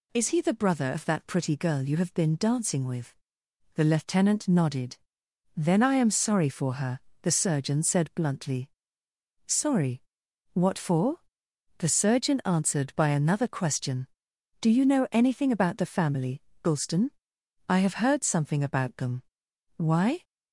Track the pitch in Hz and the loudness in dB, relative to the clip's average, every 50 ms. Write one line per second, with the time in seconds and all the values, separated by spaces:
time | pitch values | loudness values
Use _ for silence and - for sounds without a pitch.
0 | _ _ _ 233 226 - - 349 - 339 233 - 214 190 175 143 139 131 139 160 | _ _ _ -2 -2 0 0 0 0 0 -2 2 2 0 2 2 0 -2 -2 -4
1 | - - 160 - _ - - 180 - - 151 143 - 170 151 135 135 139 147 165 | -2 -2 -2 -2 _ -4 -4 -2 0 0 -2 0 0 0 0 0 -2 -2 -2 -2
2 | 185 175 _ - 160 156 160 160 214 220 240 254 214 - - 139 131 127 123 123 | -2 -2 _ 0 0 0 0 0 0 0 0 0 -2 -4 -4 -4 -4 -4 -6 -8
3 | 120 - _ _ _ _ _ _ _ _ _ _ _ _ _ - 156 156 156 156 | -8 -12 _ _ _ _ _ _ _ _ _ _ _ _ _ 0 2 2 2 0
4 | - - - 185 196 202 208 208 - - 180 175 165 151 139 131 123 127 - _ | -2 0 0 2 4 4 2 2 2 2 4 4 4 2 0 -4 -6 -6 -10 _
5 | _ _ _ _ _ _ _ _ _ _ _ 175 151 165 185 208 240 269 269 269 | _ _ _ _ _ _ _ _ _ _ _ -4 0 2 2 4 4 4 4 4
6 | 247 220 - - - - 208 196 160 139 - - 143 131 127 135 139 127 123 - | 2 2 2 0 0 0 2 2 2 0 -2 -4 -6 -4 -4 -4 -6 -6 -6 -8
7 | _ - - _ - 175 151 - - 202 156 139 131 - 139 147 165 - - 185 | _ -20 -20 _ -2 -2 0 0 0 0 -2 -2 -2 -2 -2 0 0 0 0 0
8 | 160 - _ - 165 147 139 - - 143 131 127 131 _ _ _ _ _ _ _ | 0 0 _ -2 -2 -2 -2 -4 -6 -6 -6 -6 -6 _ _ _ _ _ _ _
9 | _ _ _ _ _ _ _ _ _ - - - - 302 277 196 139 131 123 - | _ _ _ _ _ _ _ _ _ -4 -4 -2 0 0 0 2 0 0 -4 -8
10 | _ _ _ _ _ _ _ _ _ _ _ 185 175 190 - - - - 180 156 | _ _ _ _ _ _ _ _ _ _ _ 0 0 0 0 -2 -2 0 2 2
11 | 185 262 330 _ _ _ _ _ _ _ _ _ _ _ _ _ - 151 - - | 2 0 -2 _ _ _ _ _ _ _ _ _ _ _ _ _ -2 -2 0 2
12 | - 202 233 262 - - 285 247 - 196 175 160 151 - - 147 135 135 _ - | 2 2 2 2 2 0 -2 0 0 0 0 0 0 -2 -2 -2 -4 -2 _ 0
13 | 156 147 143 143 147 156 190 214 254 - - - 190 151 - - - 143 131 127 | 0 2 2 2 2 2 2 0 -2 -4 -4 -4 -4 -4 -4 -4 -4 -6 -6 -6
14 | 131 _ _ _ _ _ _ _ _ _ _ _ - 226 220 262 277 262 277 269 | -8 _ _ _ _ _ _ _ _ _ _ _ 0 2 4 4 4 4 4 2
15 | 262 - - 226 240 262 247 - 285 269 240 185 196 175 - - 185 - - - | 0 2 2 2 2 2 2 0 0 0 2 2 0 0 0 -2 -4 -2 0 0
16 | 170 147 143 139 127 127 127 - _ _ - - - 175 151 139 - - 165 170 | 0 0 0 -2 -4 -4 -6 -8 _ _ -20 -4 -2 -2 -2 -2 -2 -2 0 0
17 | 233 285 _ _ _ _ _ _ _ _ _ _ _ - 185 185 190 196 - - | 0 -2 _ _ _ _ _ _ _ _ _ _ _ 0 0 2 2 0 -2 0
18 | 208 262 294 269 - - - 175 147 - 156 147 143 139 - 135 131 127 - - | 0 0 0 0 -2 -2 -2 -2 -2 -2 -2 -2 -2 -2 -2 -2 -4 -4 -6 -6
19 | 131 123 123 127 _ _ _ _ _ _ _ _ _ _ _ - 170 156 160 165 | -6 -6 -6 -6 _ _ _ _ _ _ _ _ _ _ _ -4 -2 0 2 2
20 | 185 226 311 359 _ _ _ _ _ _ | 2 0 -2 -4 _ _ _ _ _ _